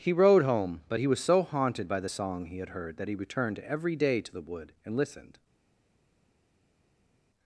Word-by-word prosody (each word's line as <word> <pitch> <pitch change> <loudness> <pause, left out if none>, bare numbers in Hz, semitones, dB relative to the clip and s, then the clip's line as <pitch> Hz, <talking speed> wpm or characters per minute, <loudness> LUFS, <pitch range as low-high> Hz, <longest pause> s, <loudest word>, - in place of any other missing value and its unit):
He 175 - +1
rode 190 +1 +9
home, 100 - -1
but 115 - -2
he 135 +4 0
was 130 - +3
so 180 +2 +5
haunted 130 - -2
by 100 - -1
the 95 0 -6
song 95 -3 -5
he 90 +3 -12
had 95 - -9
heard 85 -4 -10
that 95 - -7
he 105 - -4
returned 100 +2 -4
every 160 +3 -4
day 135 -7 +2
to - - -14
the 90 - -10
wood 80 -2 -12
and 110 +2 -7
listened. 145 +1 -5
110 Hz, 195 wpm, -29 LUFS, 95-145 Hz, -, rode